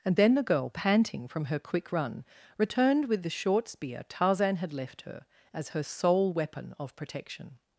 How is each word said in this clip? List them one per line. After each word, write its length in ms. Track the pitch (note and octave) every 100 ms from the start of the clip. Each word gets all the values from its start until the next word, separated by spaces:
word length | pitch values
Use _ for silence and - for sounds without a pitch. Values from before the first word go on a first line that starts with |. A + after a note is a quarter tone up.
And 120 | G3
then 200 | F3+ G#3
the 80 | C4+
girl, 260 | B3+ D3+ B2+
panting 580 | - G3 G#3 A3+ - B2
from 180 | D#3+
her 140 | C3+ D3
quick 320 | - F3 -
run, 340 | E3+ C3+ A2 - - - -
returned 500 | G#3+ - C4 C#4+ C#4
with 160 | G#3+
the 60 | E3+
short 380 | - G3 G3+ -
spear 360 | - C#3 A#2+ -
Tarzan 480 | - F#3 F#3+ G3 F#3+
had 160 | F3
left 300 | C#3+ B2+ -
her 220 | - - - _ _
as 160 | D#3 D3+
her 160 | D#3
sole 480 | D3 - F3 F#3 G3
weapon 420 | E3 D#3 - - -
of 180 | C#3 -
protection. 600 | - C#3+ - - - B2+ _